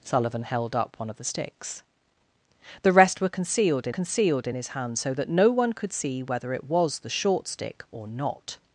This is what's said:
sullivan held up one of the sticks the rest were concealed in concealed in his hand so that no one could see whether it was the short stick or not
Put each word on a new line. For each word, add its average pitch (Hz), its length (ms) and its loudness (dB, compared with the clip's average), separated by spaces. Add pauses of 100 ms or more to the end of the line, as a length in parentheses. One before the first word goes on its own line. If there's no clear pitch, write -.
sullivan 117 400 0
held 117 320 -4
up 113 220 -2
one 110 120 -6
of 107 80 -10
the 127 60 -14
sticks - 600 -8 (1000)
the 190 100 6
rest 190 280 8
were 185 80 2
concealed 175 560 0
in 123 100 -4
concealed 170 560 0
in 123 100 -2
his 123 140 -8
hand 120 300 -6
so 135 140 -2
that 139 160 -4
no 185 220 6
one 240 220 2
could - 200 -8
see 131 300 -4
whether 127 300 -4
it 131 160 -6
was 165 300 2
the - 100 -12
short - 380 0
stick - 440 -10
or 110 160 -10
not 123 500 -6 (180)